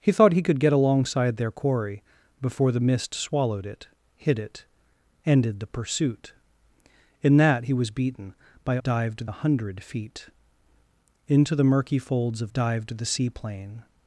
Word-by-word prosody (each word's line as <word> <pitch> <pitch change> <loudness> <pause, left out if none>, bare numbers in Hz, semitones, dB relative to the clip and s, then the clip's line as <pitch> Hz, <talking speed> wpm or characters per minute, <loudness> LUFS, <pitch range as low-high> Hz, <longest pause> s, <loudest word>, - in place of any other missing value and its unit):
He 205 - +4
thought 210 -1 +7
he 185 - +3
could 170 -5 +1
get 150 +1 +4
alongside 135 -3 +2
their 115 -2 -3
quarry 115 -8 -3 0.4
before 130 0 +1
the 120 - -1
mist 125 0 0
swallowed 115 -9 -2
it, 100 - -14 0.3
hid 145 -7 0
it, 105 - -12 0.6
ended 125 -9 +3
the 110 - -9
pursuit. 120 - -4 0.9
In 145 0 +6
that 150 -6 +5
he 135 - -1
was 125 -3 -1
beaten 110 -5 -5 0.3
by 125 -1 0
dived 115 -2 -3
a 110 - -8
hundred 110 -10 -2
feet. 110 -3 -11 1.0
Into 145 +2 +4
the 145 - +3
murky 135 +1 +3
folds 120 -3 -3
of 115 -3 -6
dived 115 -2 -3
the 115 - -7
seaplane. 110 -3 -5
125 Hz, 155 wpm, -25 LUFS, 110-140 Hz, 1.0 s, thought